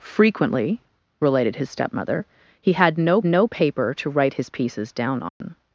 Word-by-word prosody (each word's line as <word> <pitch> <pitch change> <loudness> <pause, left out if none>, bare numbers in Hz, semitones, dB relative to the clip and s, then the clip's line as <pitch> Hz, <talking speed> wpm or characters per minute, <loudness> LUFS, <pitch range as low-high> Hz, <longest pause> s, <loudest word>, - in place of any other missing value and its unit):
Frequently," 215 +1 +2 0.4
related 130 -7 +2
his - - -5
stepmother," - - -4 0.4
he 190 - +3
had 175 -3 +4
no 170 +5 +4
no 175 +6 +4
paper 145 - -1
to 150 - -5
write 140 -1 +2
his 135 - -6
pieces 120 -4 -5
down 125 +1 -3
on. - - -12
150 Hz, 155 wpm, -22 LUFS, 130-180 Hz, 0.4 s, had